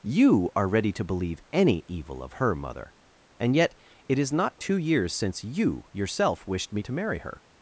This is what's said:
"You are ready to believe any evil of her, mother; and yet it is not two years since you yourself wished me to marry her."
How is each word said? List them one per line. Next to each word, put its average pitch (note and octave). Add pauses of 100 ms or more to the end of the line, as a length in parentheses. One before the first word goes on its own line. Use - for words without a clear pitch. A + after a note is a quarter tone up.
"You C3+
are G2
ready G#2+
to A2
believe F2+ (120)
any C#3+
evil C#2+
of C2
her, A#2
mother; C2 (460)
and A#2+
yet E3 (320)
it C3
is C#3
not F#3
two G3
years D3+
since G2
you B2+
yourself G2
wished F#2+
me G#2
to A#2+
marry F#3
her." - (200)